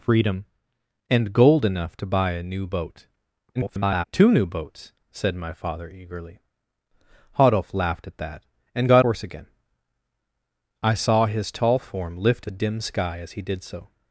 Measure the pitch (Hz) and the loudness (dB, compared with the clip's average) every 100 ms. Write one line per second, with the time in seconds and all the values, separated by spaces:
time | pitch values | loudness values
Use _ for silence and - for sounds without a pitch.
0 | - 113 107 95 - _ _ _ _ _ | 4 2 2 -4 -10 _ _ _ _ _
1 | _ 120 104 104 127 156 110 90 85 - | _ 0 2 6 6 6 2 -2 -6 -8
2 | 95 95 92 87 87 95 95 92 78 - | -4 -2 0 -4 -6 -8 -4 -4 -6 -12
3 | _ _ _ _ _ 123 123 101 98 92 | _ _ _ _ _ -8 -6 -2 -2 -2
4 | 85 - 214 190 90 82 73 - - _ | -4 4 4 6 0 -4 -8 -16 -20 _
5 | _ - 101 90 82 80 87 80 85 95 | _ -4 -4 -4 -10 -8 -8 -8 -12 -16
6 | 90 87 85 95 _ _ _ _ _ _ | -14 -12 -14 -18 _ _ _ _ _ _
7 | _ _ _ - 135 107 - 98 87 85 | _ _ _ 4 4 4 -2 -4 -2 -4
8 | - - 78 78 _ _ _ 123 123 127 | -10 -12 -12 -12 _ _ _ -4 6 6
9 | 123 113 92 78 - _ _ _ _ _ | 6 -2 -8 -16 -20 _ _ _ _ _
10 | _ _ _ _ _ _ _ _ 110 110 | _ _ _ _ _ _ _ _ 0 0
11 | - 110 110 110 98 - 117 123 - 98 | 2 2 2 -2 -6 -2 0 0 -2 -8
12 | 85 87 107 120 - 95 107 110 - - | -8 0 0 0 -6 -6 -4 -4 -6 -4
13 | 104 85 87 107 95 95 - 90 - _ | -4 -6 -12 -10 -8 -8 -8 -16 -16 _
14 | _ | _